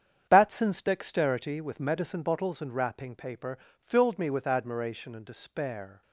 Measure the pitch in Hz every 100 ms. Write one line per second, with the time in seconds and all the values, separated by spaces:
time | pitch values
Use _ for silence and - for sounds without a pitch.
0 | _ _ _ 185 208 - 220 185 - 190
1 | - - 147 127 151 147 156 - 139 160
2 | 170 180 156 165 190 165 143 120 123 -
3 | 131 117 131 117 127 131 - _ _ 240
4 | 247 185 160 135 139 127 120 117 117 110
5 | 139 113 107 117 - - 139 110 95 98
6 | _